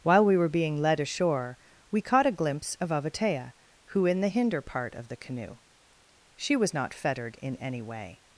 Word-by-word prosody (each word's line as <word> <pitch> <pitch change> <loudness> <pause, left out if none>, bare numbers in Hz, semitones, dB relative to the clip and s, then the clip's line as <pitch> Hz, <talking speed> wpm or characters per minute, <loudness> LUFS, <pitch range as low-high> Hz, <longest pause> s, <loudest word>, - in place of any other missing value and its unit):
While 190 +5 +8
we 195 -2 +6
were 170 -1 +3
being 160 -2 0
led 155 +1 +3
ashore, 140 -4 -1 0.3
we 215 0 +2
caught 260 +6 +5
a 275 - +5
glimpse 150 - -2
of 180 -1 -4
Avatea, 150 - -1 0.3
who 190 -2 +1
in 180 +1 +2
the 205 - +2
hinder 230 -7 +1
part 125 -3 -6
of 120 +1 -13
the - - -10
canoe. 125 -3 -10 0.8
She 290 - +1
was 205 -10 +2
not 130 -4 -3
fettered 120 -4 -4
in 130 -2 -6
any 125 -2 -7
way. 110 -4 -12
155 Hz, 195 wpm, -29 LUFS, 125-190 Hz, 0.8 s, While